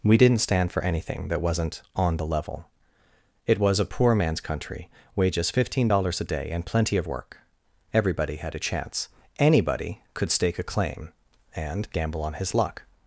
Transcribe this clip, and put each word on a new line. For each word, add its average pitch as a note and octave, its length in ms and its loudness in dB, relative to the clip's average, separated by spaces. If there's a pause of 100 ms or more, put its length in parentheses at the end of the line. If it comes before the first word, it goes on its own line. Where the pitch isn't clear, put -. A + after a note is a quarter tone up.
We A2 140 8
didn't B2 220 6
stand F2+ 320 2
for - 120 -2
anything E2+ 440 -4
that E2+ 140 -2
wasn't E2 420 -2 (120)
on F2 220 2
the D#2+ 80 -2
level. D#2 420 -4 (800)
It G#2 140 2
was G2 200 2
a G2 60 2
poor A#2+ 300 2
man's D#2+ 260 0
country - 480 -8 (260)
wages F#2 360 0
fifteen B2 380 0
dollars G2 340 0
a F2 40 -2
day D2+ 260 -4
and E2+ 140 -4
plenty A2+ 300 2
of F2 140 0
work. B1+ 300 -10 (560)
Everybody D#2+ 420 2
had D#2 180 -8
a D#2 60 -8
chance. - 480 -6 (320)
Anybody F2 640 2 (100)
could - 180 -2
stake - 280 0
a F2 40 -6
claim - 460 -4 (460)
and E2 360 -6
gamble D#2 300 -4
on D#2 120 -4
his - 200 -6
luck. A2 300 -2 (240)